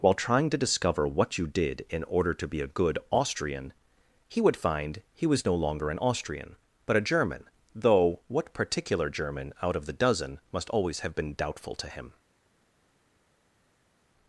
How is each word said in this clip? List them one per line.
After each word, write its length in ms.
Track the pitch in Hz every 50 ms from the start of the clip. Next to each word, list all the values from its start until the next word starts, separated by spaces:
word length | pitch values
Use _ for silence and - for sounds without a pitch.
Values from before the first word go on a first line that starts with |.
While 140 | 95 95 98
trying 340 | - - - 120 131 156 156
to 80 | 156
discover 500 | 139 127 - - - - 90 82 - 73
what 300 | 71 69 82 110 - -
you 80 | - 87
did 400 | 76 - 95 82 69 65 67 - -
in 120 | - 82 -
order 280 | - 90 90 87 87 80
to 140 | - -
be 120 | 76 - 76
a 80 | 69
good 300 | 69 - - 90 80 73 - - _
Austrian, 600 | - 127 139 - - - - 73 69 67 135 135 - _ _ _ _ _ _ _ _ _ _
he 140 | _ - 233
would 160 | 220 175 127
find 460 | - - 87 78 73 73 76 76 - _ _ _
he 140 | - 165
was 180 | 160 147 131 -
no 80 | 104 90
longer 380 | 85 78 76 76 76 76 76
an 80 | 78
Austrian, 580 | - - 127 120 - - - 76 71 71 - - _ _ _ _ _ _
but 100 | - 110
a 60 | 107
German, 440 | 110 - 160 170 135 90 69 - - - _ _ _ _ _
though 460 | 110 117 117 107 92 87 87 87 - _
what 260 | _ 117 151 - - _
particular 560 | - 120 - - 170 - - 104 85 78 73
German 440 | 71 - 80 71 71 69 67 71 - - -
out 120 | 87 87
of 120 | 82 73
the 60 | 73 73
dozen 460 | - 123 127 113 85 73 67 69 - _ _
must 180 | - 90 - -
always 300 | - 110 92 87 85 -
have 160 | - 90 80
been 180 | - 78 76 71
doubtful 420 | - 80 76 76 - - - 57
to 100 | - -
him. 260 | 76 - 71 64 69 - _ _ _ _ _ _ _ _ _ _ _ _ _ _ _ _ _ _ _ _ _ _ _ _ _ _ _ _ _ _ _ _ _ _ _ _ _ _ _ _ _ _